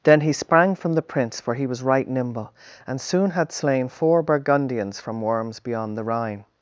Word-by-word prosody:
Then 150 0 +8
he 150 0 +2
sprang 170 +6 +4
from 175 -2 -3
the 160 - +2
prince, 130 -9 -3
for 120 - -3
he 135 +2 -3
was 125 0 -6
right 130 0 +2
nimble, 125 -4 -4 0.4
and 130 +1 -5
soon 190 +8 +1
had 170 -2 -1
slain 135 -6 0
four 165 +5 +3
Burgundians 140 -9 0
from 115 -1 -8
Worms 110 0 -2
beyond 110 -2 -5
the 110 - -5
Rhine. 115 -3 -4
130 Hz, 200 wpm, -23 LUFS, 115-155 Hz, 0.4 s, Then